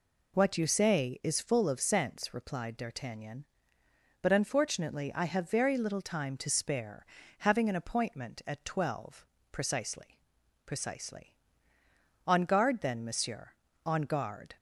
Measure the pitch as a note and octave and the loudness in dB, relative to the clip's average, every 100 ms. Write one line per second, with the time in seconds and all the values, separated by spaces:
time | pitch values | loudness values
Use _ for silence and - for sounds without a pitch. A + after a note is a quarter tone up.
0 | _ _ _ F#3 G3 - D#3+ - G#3+ F#3 | _ _ _ 2 2 2 0 4 6 6
1 | B2+ B2+ - - - A#3+ F#3 B2+ - G3+ | 2 -2 -2 -2 2 4 4 0 2 2
2 | A#2+ - - B2 - C3 A#2 A2+ A#2+ - | 2 -6 -8 -8 -6 -6 -6 -6 -10 -8
3 | C3 A2 A2 A#2+ - _ _ _ _ _ | -8 -8 -10 -12 -14 _ _ _ _ _
4 | _ _ F3+ G3+ G#3 C#4 D4+ - D#3 D3 | _ _ 4 4 6 2 2 0 -2 -2
5 | C#3+ - E3+ F#3 E3+ A3 C4+ C4+ G#3+ G3 | -4 -2 0 -2 0 2 2 2 0 -4
6 | - D#3+ C#3 C3+ D3+ - - C3+ G#2+ G#2 | -4 -4 -4 -4 -2 -2 0 -4 -4 -14
7 | - - - _ G3+ G#3+ A3 F#3 - A#3+ | -20 -20 -20 _ 2 4 2 0 0 -2
8 | A3+ C#3+ A#2+ - - D3 - - D#3+ G#2 | -2 -4 -10 -10 -8 -8 -4 -2 -2 -2
9 | - - _ _ _ - C#3+ C3+ G#2 - | -10 -20 _ _ _ -6 -2 -2 -4 -10
10 | - _ _ _ _ _ - C#3+ A#2 - | -14 _ _ _ _ _ -10 -6 -6 -8
11 | - F#2+ - _ _ _ _ _ _ _ | -12 -14 -18 _ _ _ _ _ _ _
12 | _ _ - F3+ F3+ G3 B3+ B3 C3+ A#2 | _ _ 2 4 6 4 4 2 -2 -4
13 | A#2 - - G#2 - _ _ _ D#3+ D#3+ | -4 -4 -4 -6 -14 _ _ _ -2 -2
14 | D3 D3 A2 G#2 - - | 0 -2 -2 -8 -14 -20